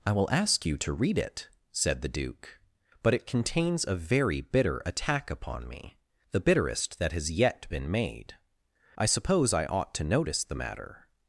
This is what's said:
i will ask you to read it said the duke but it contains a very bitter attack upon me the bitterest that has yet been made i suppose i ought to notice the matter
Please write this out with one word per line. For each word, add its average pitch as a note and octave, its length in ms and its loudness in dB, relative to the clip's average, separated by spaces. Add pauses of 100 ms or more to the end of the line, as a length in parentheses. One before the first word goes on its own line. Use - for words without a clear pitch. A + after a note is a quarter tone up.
i G#2 80 4
will G2 180 2
ask G3+ 340 2
you D2+ 140 0
to - 140 -2
read D3+ 240 2
it - 300 -6 (240)
said C2+ 300 0
the C2+ 80 -4
duke - 500 -6 (440)
but A2+ 100 6
it - 140 -2
contains E3 580 0
a G2 100 0
very F2 460 2
bitter G2 440 2
attack - 440 -2
upon - 380 -8
me - 300 -14 (340)
the - 80 2
bitterest F#2 600 0
that E2 120 0
has D#2+ 180 -4
yet G2+ 400 2
been C#2+ 200 -4
made - 460 -4 (640)
i G#2+ 80 2
suppose C#3 480 4
i D#2+ 120 2
ought - 300 -2
to - 80 -2
notice A#2 400 0
the - 120 -6
matter - 540 -10 (200)